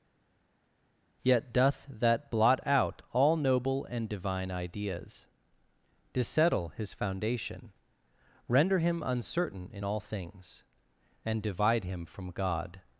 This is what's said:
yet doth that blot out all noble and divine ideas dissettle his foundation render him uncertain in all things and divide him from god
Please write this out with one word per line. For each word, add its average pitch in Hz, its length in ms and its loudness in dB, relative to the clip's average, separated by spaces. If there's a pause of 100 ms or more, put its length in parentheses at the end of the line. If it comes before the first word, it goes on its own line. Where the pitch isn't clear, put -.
(1200)
yet 123 300 2
doth 131 380 2
that 117 420 0
blot 117 340 4
out 120 380 0 (100)
all 147 240 4
noble 135 540 2
and 117 180 -4
divine 92 440 -2
ideas 90 760 -6 (880)
dissettle 123 640 2
his 107 180 -6
foundation 101 800 -4 (760)
render 175 300 4
him 170 260 0
uncertain 123 680 -2
in 104 120 -6
all 104 180 -2
things 92 640 -8 (600)
and 110 180 0
divide 104 440 0
him 87 200 -6
from 92 260 -10
god 87 500 -4 (180)